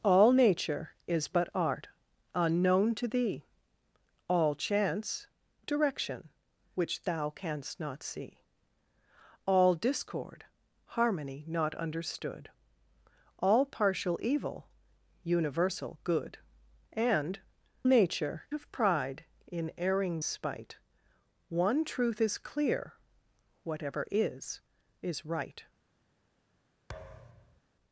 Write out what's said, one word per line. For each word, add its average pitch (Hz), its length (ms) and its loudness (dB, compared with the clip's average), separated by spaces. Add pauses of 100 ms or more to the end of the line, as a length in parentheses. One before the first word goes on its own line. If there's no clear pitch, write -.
All 202 280 8
nature 175 640 2 (100)
is 165 220 0
but 175 260 2
art, 160 340 0 (460)
unknown 185 640 4
to 247 120 -4
thee; 220 380 -2 (800)
All 165 280 2
chance, 202 720 -2 (400)
direction, 277 640 -2 (440)
which - 300 -2
thou 160 260 -2
canst 151 500 -6
not 151 220 -6
see; - 400 -10 (1040)
All 185 300 6
discord, - 680 -4 (520)
harmony 156 480 -2
not 160 300 -2
understood; 156 760 -6 (880)
All 214 260 4
partial 190 600 0
evil, 233 460 -4 (540)
universal 170 800 -2
good: - 360 -2 (520)
And, 196 480 0 (440)
nature 170 680 2
of - 200 -10
pride 147 520 0 (240)
in 165 300 -6
erring 180 460 -2
spite, - 540 -8 (720)
One 196 340 2
truth 240 380 -2
is 220 160 2
clear, - 560 -2 (680)
whatever 151 480 -6
is, 185 500 -2 (400)
is 175 240 -6
right. 156 400 -6 (2250)